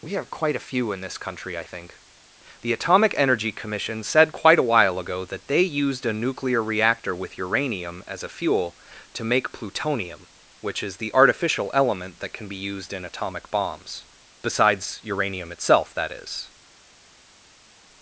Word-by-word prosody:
We 155 Hz, -, -12 dB
have 200 Hz, -, -5 dB
quite 155 Hz, -2 st, -1 dB
a -, -, -8 dB
few 125 Hz, -4 st, -1 dB
in 95 Hz, -2 st, -6 dB
this 95 Hz, -, -8 dB
country, -, -, -8 dB
I -, -, -5 dB
think. 85 Hz, -1 st, -14 dB, 0.6 s
The 120 Hz, -, -2 dB
Atomic 190 Hz, -, +5 dB
Energy 125 Hz, -6 st, +3 dB
Commission 110 Hz, +1 st, -5 dB
said 155 Hz, +8 st, +6 dB
quite 160 Hz, +2 st, +7 dB
a 120 Hz, -, +3 dB
while 100 Hz, -6 st, +6 dB
ago 90 Hz, 0 st, -5 dB
that -, -, -11 dB
they 140 Hz, -, +4 dB
used 145 Hz, -7 st, 0 dB
a 115 Hz, -, +1 dB
nuclear 125 Hz, +1 st, -1 dB
reactor 110 Hz, -1 st, +2 dB
with 95 Hz, -, -9 dB
uranium 90 Hz, -3 st, -2 dB
as -, -, -8 dB
a -, -, -7 dB
fuel 85 Hz, -1 st, -1 dB, 0.4 s
to -, -, -6 dB
make 125 Hz, +3 st, +1 dB
plutonium, 110 Hz, -, -5 dB, 0.3 s
which -, -, -4 dB
is 100 Hz, -, -6 dB
the 110 Hz, -1 st, -6 dB
artificial 135 Hz, +5 st, +5 dB
element 95 Hz, -10 st, 0 dB
that -, -, -7 dB
can 110 Hz, -, -10 dB
be 100 Hz, 0 st, -9 dB
used 100 Hz, 0 st, -7 dB
in 95 Hz, -2 st, -7 dB
atomic 90 Hz, -, -8 dB
bombs. -, -, -4 dB, 0.4 s
Besides 100 Hz, -3 st, +2 dB
uranium 95 Hz, -4 st, -3 dB
itself, 85 Hz, -, +3 dB
that -, -, -2 dB
is." -, -, -8 dB
110 Hz, 165 wpm, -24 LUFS, 95-130 Hz, 0.6 s, quite